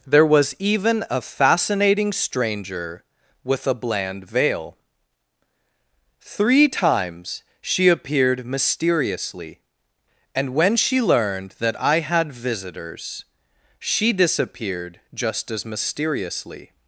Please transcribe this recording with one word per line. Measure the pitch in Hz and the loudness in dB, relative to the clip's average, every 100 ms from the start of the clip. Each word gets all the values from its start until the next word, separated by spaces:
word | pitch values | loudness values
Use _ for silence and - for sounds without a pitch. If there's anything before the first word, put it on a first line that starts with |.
There | - 147 | 6 6
was | 156 147 139 - | 8 6 4 0
even | 202 208 208 226 - | 0 2 2 0 -2
a | 127 | -4
fascinating | - - 139 165 - 202 202 202 208 | -6 2 4 4 0 2 2 2 0
stranger | - - 127 113 104 98 92 85 87 _ _ _ _ | -2 -4 -2 -2 -2 -6 -8 -8 -10 _ _ _ _
with | 127 135 139 | -2 0 0
a | |
bland | 117 120 104 95 95 | -2 0 -2 -2 -6
veil | 92 113 143 92 80 _ _ _ _ _ _ _ _ _ _ _ _ _ _ _ | -4 0 2 0 -6 _ _ _ _ _ _ _ _ _ _ _ _ _ _ _
three | - - 214 269 294 | -16 -2 4 6 4
times | - 175 117 90 85 87 - _ _ | 4 2 2 -2 -8 -12 -12 _ _
she | - - 180 | -6 2 4
appeared | 165 - 143 131 127 | 4 0 2 2 0
mysteriously, | 120 131 - - 165 170 117 92 - 92 82 82 _ _ _ _ _ _ _ | -4 -2 -2 0 0 0 0 -2 -6 -10 -12 -14 _ _ _ _ _ _ _
and | - 139 | -4 -2
when | 131 180 226 | 0 2 2
she | - 262 | 0 0
learned | 220 131 104 95 95 - | 2 2 2 -4 -8 -4
that | 113 113 | -4 -2
I | 135 165 | 0 0
had | 147 170 160 | 0 -2 -2
visitors | 123 123 107 95 85 85 - - - - _ _ _ _ _ | -4 -4 -4 -6 -10 -10 -10 -12 -14 -18 _ _ _ _ _
she | - - 226 | -6 0 0
disappeared | 190 175 - 120 - 104 90 87 87 _ | 2 2 2 -4 -4 -4 -4 -8 -14 _
just | 113 117 - - | -4 -4 -4 -6
as | 110 | -8
mysteriously. | 113 107 - - 156 135 87 - - 80 73 _ | -6 -6 -6 -4 -2 -2 -4 -8 -10 -14 -16 _